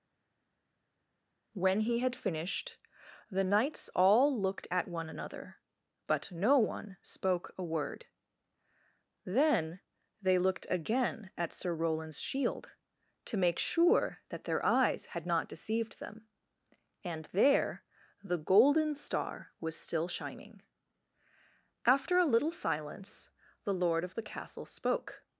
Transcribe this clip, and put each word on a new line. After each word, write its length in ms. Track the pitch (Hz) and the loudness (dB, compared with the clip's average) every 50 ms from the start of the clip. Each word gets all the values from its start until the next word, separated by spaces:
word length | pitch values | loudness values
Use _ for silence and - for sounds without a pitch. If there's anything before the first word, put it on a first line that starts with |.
| _ _ _ _ _ _ _ _ _ _ _ _ _ _ _ _ _ _ _ _ _ _ _ _ _ _ _ _ _ _ _ | _ _ _ _ _ _ _ _ _ _ _ _ _ _ _ _ _ _ _ _ _ _ _ _ _ _ _ _ _ _ _
When 280 | 185 175 185 190 214 | 2 2 2 4 4
he 180 | 214 233 233 240 | 2 2 0 2
had 160 | 247 254 254 | 0 0 -2
finished, 640 | - - 190 165 156 165 190 - - - - - _ _ _ _ - - - - - - _ | 0 -4 -2 -2 -2 -4 -4 -4 -6 -6 -8 -14 _ _ _ _ -20 -20 -20 -20 -20 -16 _
the 140 | 185 190 190 | -2 0 2
knights 440 | 185 202 208 247 302 285 - - - _ | 4 4 2 2 0 -4 -6 -12 -4 _
all 440 | - 185 190 208 233 269 294 269 226 | 4 6 6 8 6 6 4 2 2
looked 280 | 190 190 196 - - - | 0 0 -2 -4 -6 -2
at 160 | 180 185 - | -2 -2 -2
one 220 | - 170 165 160 160 | -2 -4 -6 -6 -6
another, 500 | 160 156 156 - - - - 185 185 _ _ _ _ _ _ _ _ _ _ | -6 -8 -8 -6 -8 -8 -10 -12 -14 _ _ _ _ _ _ _ _ _ _
but 240 | - 151 - - - | 0 0 0 0 -6
no 280 | 180 165 180 233 294 269 | -4 0 4 4 6 6
one 380 | 151 - 98 101 - - 190 _ | 4 2 0 -6 -8 -10 -14 _
spoke 520 | - - - - - 190 185 175 - - - - | -8 -8 -8 0 2 2 2 2 -2 -8 -8 -8
a 60 | 185 | -4
word. 420 | 165 160 156 139 120 - - - _ _ _ _ _ _ _ _ _ _ _ _ _ _ _ _ _ _ _ _ _ _ _ _ | -2 -2 -2 -2 -4 -6 -10 -14 _ _ _ _ _ _ _ _ _ _ _ _ _ _ _ _ _ _ _ _ _ _ _ _
Then 560 | 190 185 240 311 311 254 180 156 160 170 185 _ _ _ _ _ _ _ _ | -2 2 2 4 4 4 2 0 -2 -8 -12 _ _ _ _ _ _ _ _
they 160 | 196 190 185 180 | 2 2 4 4
looked 300 | 180 190 180 - - - | 4 2 0 0 -2 -2
again 600 | - 175 151 - 226 262 247 170 143 - - 185 _ | -2 -2 0 0 0 2 2 0 -2 -6 -12 -12 _
at 160 | - 175 160 | -6 -4 -4
Sir 220 | - - - 180 170 | -4 -4 -2 -2 -2
Roland's 460 | 156 165 165 160 160 160 156 151 - | 0 0 0 0 -2 -4 -6 -8 -6
shield, 560 | - - - 269 277 196 - - - - - _ _ _ _ _ _ _ _ _ _ | -6 -4 -2 0 0 0 -2 -4 -10 -14 -20 _ _ _ _ _ _ _ _ _ _
to 120 | - - | -4 0
make 220 | 196 185 175 170 - | 2 2 2 2 0
sure 600 | - - - 330 339 349 226 143 104 - 175 - _ _ | -2 0 2 4 4 6 6 4 2 -2 -6 -10 _ _
that 160 | - 165 - | -10 -8 -4
their 200 | 175 165 151 - | -2 -2 0 2
eyes 420 | 185 226 262 247 175 - - - | 2 2 4 2 2 0 -4 -8
had 200 | - - 170 151 | -8 -8 -6 -2
not 220 | 175 175 165 - - | 0 -2 -2 -2 -4
deceived 500 | 160 - - - 220 226 226 226 - - | -10 -10 -4 -2 -2 -2 -2 -4 -6 -12
them, 280 | - - - - - _ _ _ _ _ _ _ _ _ _ _ _ _ _ _ | -12 -12 -12 -14 -18 _ _ _ _ _ _ _ _ _ _ _ _ _ _ _
and 220 | _ 180 165 160 156 | _ -8 -6 -6 -8
there 560 | - - 190 233 285 254 170 113 - 170 185 _ _ _ _ - _ _ _ | -4 0 4 4 4 4 4 2 -2 -6 -10 _ _ _ _ -20 _ _ _
the 160 | - 170 175 160 | -4 -4 -4 -4
golden 560 | 151 - 185 202 254 285 277 311 311 302 294 | 0 4 6 6 8 6 4 2 0 0 -4
star 560 | 285 - - - 151 143 - - - 175 - _ _ | -6 -4 -2 -2 -2 -2 -2 -6 -10 -12 -16 _ _
was 140 | - 160 160 | -6 -6 -6
still 320 | - - - - 156 165 | -6 -6 -2 -2 -2 -2
shining. 560 | 175 - - 160 143 - - - - - 185 _ _ _ _ _ _ _ _ _ _ _ _ _ _ _ _ _ _ _ _ _ _ _ _ _ | -2 -4 -6 -8 -8 -10 -10 -14 -16 -18 -20 _ _ _ _ _ _ _ _ _ _ _ _ _ _ _ _ _ _ _ _ _ _ _ _ _
After 320 | 233 262 277 - - 359 359 | 2 2 2 2 0 2 2
a 80 | 349 | 4
little 260 | 302 226 226 285 320 | 4 2 2 2 0
silence 800 | - - - 175 151 156 151 147 151 - 190 - - - - - _ _ _ - _ _ _ | -4 -2 -2 -2 -2 -2 -4 -8 -10 -10 -12 -12 -14 -14 -14 -16 _ _ _ -20 _ _ _
the 100 | 208 196 | -4 0
lord 300 | 180 180 170 165 165 170 | 2 2 2 2 0 -2
of 100 | 185 - | -4 -6
the 80 | - | -8
castle 440 | - - - 151 143 - - 147 151 | -8 -6 -8 -8 -8 -8 -8 -8 -8
spoke. 580 | - - - - 247 247 - - - - - _ _ _ | -8 -8 -4 0 0 0 0 -2 -8 -14 -14 _ _ _